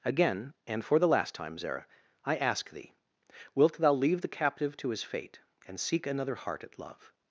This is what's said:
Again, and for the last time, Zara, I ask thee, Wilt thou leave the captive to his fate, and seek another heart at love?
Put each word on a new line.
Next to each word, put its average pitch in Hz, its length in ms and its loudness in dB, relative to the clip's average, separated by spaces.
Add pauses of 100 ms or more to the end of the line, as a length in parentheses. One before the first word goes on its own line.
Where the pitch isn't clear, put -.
Again, 131 500 0 (120)
and 110 180 -4
for 151 160 4
the 175 80 6
last 120 280 2
time, 80 220 -8
Zara, 78 280 -6 (400)
I 147 120 0
ask 127 320 -2
thee, - 240 -14 (600)
Wilt 151 220 6
thou 156 160 6
leave 147 280 2
the 160 60 -4
captive 147 500 -2
to 135 120 -4
his 110 140 -4
fate, - 360 -8 (280)
and 92 120 -10
seek - 260 -2
another 139 300 -2
heart - 280 -6
at - 160 -16
love? - 320 -14 (180)